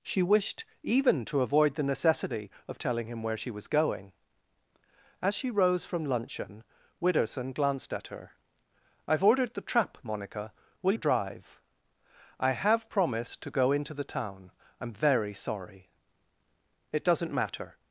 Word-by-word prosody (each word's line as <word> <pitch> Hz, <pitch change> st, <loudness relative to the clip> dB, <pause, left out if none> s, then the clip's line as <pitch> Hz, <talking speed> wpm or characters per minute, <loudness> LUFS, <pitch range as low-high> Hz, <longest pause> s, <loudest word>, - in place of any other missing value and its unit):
She 185 Hz, -, +1 dB
wished 210 Hz, -, +2 dB, 0.2 s
even 250 Hz, -, +3 dB
to 145 Hz, -3 st, +1 dB
avoid 145 Hz, +2 st, +4 dB
the 150 Hz, -, -1 dB
necessity 135 Hz, -6 st, +1 dB, 0.2 s
of -, -, -7 dB
telling 120 Hz, -3 st, -2 dB
him 115 Hz, -1 st, -7 dB
where 110 Hz, 0 st, -2 dB
she 110 Hz, +3 st, -5 dB
was 105 Hz, -2 st, -8 dB
going. 150 Hz, -11 st, +1 dB, 1.1 s
As 195 Hz, +2 st, +1 dB
she 255 Hz, +4 st, -2 dB
rose 180 Hz, -5 st, +3 dB
from 165 Hz, -3 st, -3 dB
luncheon 115 Hz, -4 st, -4 dB, 0.4 s
Widdowson 130 Hz, -7 st, +1 dB
glanced 140 Hz, -2 st, 0 dB
at -, -, -4 dB
her. -, -, -12 dB, 0.8 s
"I've 155 Hz, +4 st, +2 dB
ordered 240 Hz, +3 st, +5 dB
the -, -, -7 dB
trap, 235 Hz, -5 st, +2 dB
Monica. 105 Hz, -1 st, -6 dB, 0.3 s
Will 190 Hz, +2 st, +4 dB
a 225 Hz, -, -2 dB
drive?" 120 Hz, -10 st, -1 dB, 0.8 s
"I 130 Hz, 0 st, +3 dB
have 220 Hz, -, +2 dB
promised 125 Hz, -, 0 dB
to -, -, -6 dB
go 130 Hz, 0 st, +3 dB
into 145 Hz, +2 st, -1 dB
the 145 Hz, 0 st, -4 dB
town. 95 Hz, -7 st, -6 dB, 0.3 s
I'm 120 Hz, -, -5 dB
very 110 Hz, -4 st, +2 dB
sorry." 95 Hz, -1 st, -6 dB, 1.0 s
"It -, -, 0 dB
doesn't -, -, +2 dB
matter." -, -, -3 dB
135 Hz, 150 wpm, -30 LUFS, 110-180 Hz, 1.1 s, ordered